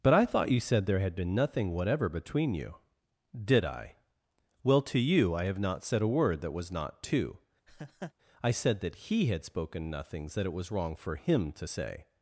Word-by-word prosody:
"But 135 - +8
I 210 - +9
thought 220 - +1
you 125 - +5
said 120 -4 +2
there 95 -1 +2
had 95 -3 -1
been 90 +1 -2
nothing 125 - +1
whatever 110 - +1
between 135 - -1
you." 75 -8 -7 0.6
"Did 115 +2 +4
I? 60 -5 -7 0.7
Well, 135 +2 +7
to 135 -1 0
you 125 - +4
I 85 +1 -2
have 95 0 -2
not 95 -2 -2
said 115 -4 0
a 110 - +3
word 120 - +2
that 85 - -5
was 85 +1 -7
not 80 -7 -7
two. - - -1 1.1
I 120 - +3
said 120 -3 +1
that 90 -4 -5
he 220 -2 0
had 95 - -1
spoken 80 0 -6
nothings 75 +1 -9
that 100 -2 -1
it 95 - -3
was 90 +1 -7
wrong 85 -6 -3
for 80 -1 -6
him 115 - +1
to - - -10
say. - - -7
95 Hz, 205 wpm, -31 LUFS, 85-125 Hz, 1.1 s, I